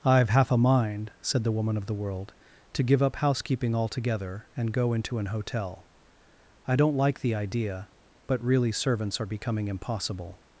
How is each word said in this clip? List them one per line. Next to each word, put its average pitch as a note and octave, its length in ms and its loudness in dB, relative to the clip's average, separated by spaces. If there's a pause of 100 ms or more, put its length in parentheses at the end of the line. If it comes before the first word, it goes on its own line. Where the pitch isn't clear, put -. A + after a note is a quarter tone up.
"I've C3 260 6
half B2 220 4
a B2 60 4
mind," A2+ 540 2 (100)
said - 220 -2
the A2+ 80 2
Woman A2 260 0
of G2+ 80 -4
the G#2+ 80 -4
World, G2 400 -6 (400)
"to - 100 0
give B2+ 200 4
up C3+ 140 0
housekeeping C3 580 0
altogether A2 720 -4 (120)
and A#2 160 -2
go B2 200 0
into A2+ 260 -2
an G#2 80 -2
hotel. G2+ 580 -6 (840)
I B2+ 80 2
don't D3+ 200 4
like C#3 260 0
the A#2 140 0
idea, G#2 520 -4 (380)
but B2 180 -2
really B2 280 4
servants G#2+ 500 -2
are A2 40 -2
becoming G#2+ 420 -4
impossible." F#2+ 760 -6 (180)